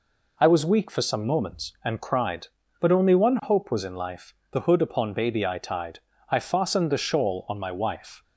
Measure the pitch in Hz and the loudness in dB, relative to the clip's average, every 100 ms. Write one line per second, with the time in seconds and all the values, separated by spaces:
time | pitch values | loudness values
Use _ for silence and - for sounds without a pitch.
0 | _ _ _ _ 156 165 156 214 - - | _ _ _ _ 6 6 4 0 0 -4
1 | - 110 107 156 92 - - _ 120 113 | -2 -4 -2 -2 -4 -8 -14 _ -6 -6
2 | - 127 110 85 - _ _ _ 170 185 | -2 -2 -2 -6 -12 _ _ _ 2 4
3 | 190 180 220 262 - 202 - 113 92 92 | 6 4 4 0 0 0 0 -4 -4 -6
4 | 90 90 - _ _ 131 - 170 156 - | -8 -8 -16 _ _ -2 2 2 2 -2
5 | 110 101 117 110 95 90 - 87 85 - | -2 -2 -2 0 -2 -4 -6 -6 -6 -12
6 | _ _ _ 131 - 180 185 196 165 139 | _ _ _ -4 0 0 0 0 0 0
7 | - 156 110 92 - 104 95 90 107 85 | 0 0 0 -2 -6 -6 -6 -4 -4 -4
8 | - - _ | -14 -20 _